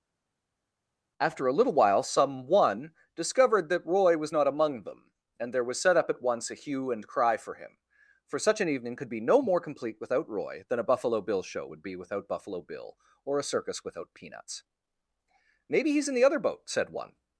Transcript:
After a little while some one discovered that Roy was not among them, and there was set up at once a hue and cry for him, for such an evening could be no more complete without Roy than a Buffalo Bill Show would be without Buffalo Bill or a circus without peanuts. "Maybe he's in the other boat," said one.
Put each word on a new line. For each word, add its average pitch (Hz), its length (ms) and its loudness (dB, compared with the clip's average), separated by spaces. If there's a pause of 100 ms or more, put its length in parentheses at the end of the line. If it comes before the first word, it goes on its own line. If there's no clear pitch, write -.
(1200)
After 147 280 0
a 127 60 2
little 226 180 4
while 113 320 6
some 139 420 0
one 147 480 2 (220)
discovered 202 540 2
that 175 160 0
Roy 175 320 4
was 151 160 -6
not 147 160 2
among 143 360 0
them, 60 300 -16 (260)
and 120 140 -6
there 127 100 0
was 123 160 -4
set 180 180 4
up 151 120 2
at 151 120 -4
once 120 280 -2
a 113 60 -10
hue 135 340 -6
and 107 180 -6
cry 117 300 2
for 95 160 -12
him, - 240 -18 (480)
for 143 140 -6
such 214 200 2
an 185 100 0
evening 120 260 -4
could 123 140 -12
be 110 120 -6
no 175 200 4
more 190 180 0
complete 131 400 -8
without 131 300 -4
Roy 80 400 -8
than 120 100 -2
a 113 40 -4
Buffalo 117 380 0
Bill 92 220 -2
Show 73 240 -10
would 78 160 -16
be 92 160 -10
without 98 320 -8
Buffalo 90 320 -8
Bill - 360 -14 (280)
or 143 140 -2
a 139 40 -4
circus - 400 -6
without 87 300 -12
peanuts. - 500 -16 (1040)
"Maybe 262 240 0
he's 285 160 0
in 277 80 -4
the 240 80 4
other 277 160 4
boat," 139 300 -6
said 90 220 -2
one. 58 260 -12 (220)